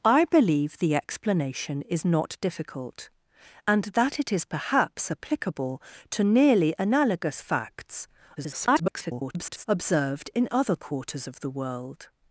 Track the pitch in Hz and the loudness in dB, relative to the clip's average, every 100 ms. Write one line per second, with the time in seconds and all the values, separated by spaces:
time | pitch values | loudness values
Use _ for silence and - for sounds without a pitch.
0 | 220 269 339 330 208 147 147 - 165 147 | 6 6 6 4 6 2 0 0 2 2
1 | - - 220 185 139 - - 143 - 175 | -2 -6 0 0 0 -4 -6 -6 -2 -2
2 | 180 165 - - 185 - 156 139 127 - | 2 2 0 -4 -6 -4 -10 -8 -10 -12
3 | - _ _ _ - - - 214 196 233 | -18 _ _ _ -20 -6 2 2 2 0
4 | 262 - 285 185 - 147 - 269 165 - | 0 0 -2 -2 -2 -6 0 2 2 -2
5 | - - - 302 - - 131 131 - - | -6 -6 -4 -4 -4 -4 -6 -6 -14 -20
6 | - - 202 226 294 220 160 - 196 269 | -8 0 4 6 6 6 4 2 0 2
7 | 277 180 156 - - 143 110 - - - | 2 0 -2 -6 -2 -2 -2 -16 -12 -12
8 | - _ _ - 139 - - 285 165 - | -12 _ _ -10 -8 -2 2 2 2 -4
9 | - 123 135 175 - - - 190 - 160 | -8 -6 -6 -6 -8 -10 -2 -2 2 0
10 | 139 143 - 240 247 247 277 170 - 139 | 0 -4 -4 -2 0 0 0 -2 -4 -8
11 | 120 143 - 127 139 135 131 123 127 147 | -6 -8 -8 -8 -8 -6 -6 -6 -10 -16
12 | - _ _ | -20 _ _